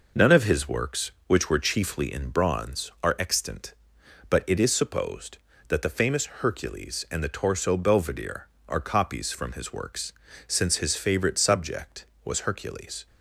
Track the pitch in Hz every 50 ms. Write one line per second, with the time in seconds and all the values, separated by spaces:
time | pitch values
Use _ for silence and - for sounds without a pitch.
0 | _ _ _ - 101 131 170 151 110 - 76 69 69 - 62 58 62 67 - -
1 | - - _ _ _ _ 92 90 - - 80 76 - - - - 92 - - -
2 | 71 - - 71 69 62 - 85 90 87 65 55 57 60 65 - - - - _
3 | - 85 - - 92 - - - - - - - - - - _ _ _ _ -
4 | _ - - - - - - - - - 92 87 110 127 - - 143 - - -
5 | 50 50 - - - - - _ _ _ _ - _ - - 76 - 78 - -
6 | 110 127 143 147 - - - - - 120 - - - 57 50 50 - - - -
7 | - _ - 80 73 69 - - - 98 95 92 - 92 92 90 90 104 107 101
8 | 85 76 65 62 53 - - - - _ _ _ _ - - 78 - - - 104
9 | 95 - 67 57 52 - - - - 60 58 - - - - - 50 - - -
10 | - - _ _ - - - - - - - - 101 87 - - - 78 - -
11 | - 104 95 95 92 82 - - - - 101 95 80 78 - - - _ _ -
12 | - _ _ _ _ - 65 - - - 101 - - - - 50 - - - -
13 | - _ _ _